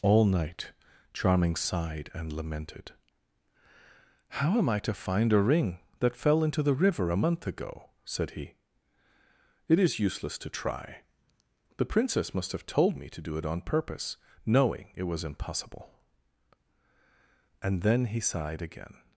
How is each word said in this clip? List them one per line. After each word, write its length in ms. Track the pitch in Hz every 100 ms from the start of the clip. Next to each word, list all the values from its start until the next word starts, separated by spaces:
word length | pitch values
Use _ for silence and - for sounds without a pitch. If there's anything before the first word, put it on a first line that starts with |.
All 220 | 101 110
night 460 | 107 92 80 - - _ _ _ _
Charming 440 | - 95 92 85 80
sighed 520 | - 87 82 78 71
and 180 | - 80
lamented. 640 | 76 78 78 78 - - - _ _ _ _ _ _ _ - - - _ _ _
"How 280 | - 143 226
am 120 | 147
I 100 | 104
to 140 | -
find 400 | 104 - 92 113
a 80 | 107
ring 400 | 101 165 113 90 _ _
that 160 | 123
fell 260 | - 151 156
into 220 | 156 151
the 100 | 143
river 380 | 135 190 180 87
a 120 | 87
month 260 | 170 170 -
ago?" 420 | - 50 - - _
said 260 | - - 80
he. 260 | - 69 _ _ _ _ _ _ _ _ _ _ _ -
"It 120 | 165
is 200 | 175 -
useless 380 | 98 - 78 -
to 120 | -
try; 500 | - - 60 - - _ _ _ _ _ _ _ -
the 140 | 127
Princess 440 | 214 254 - 87
must 180 | 95 -
have 140 | - -
told 280 | - 185
me 160 | 135 73
to 120 | -
do 160 | 80 78
it 80 |
on 160 | 78 85
purpose, 560 | - 160 - - - - _ -
knowing 460 | - 123 123 69 -
it 140 | - 90
was 160 | 82
impossible." 680 | 80 - - - - - - _ _ _ _ _ _ _ _ _ _ _ _ _ _ _ _ _
And 220 | 98 95
then 240 | 101 120 120
he 120 | 113
sighed 420 | - 92 76 80
again. 400 | 82 - - - _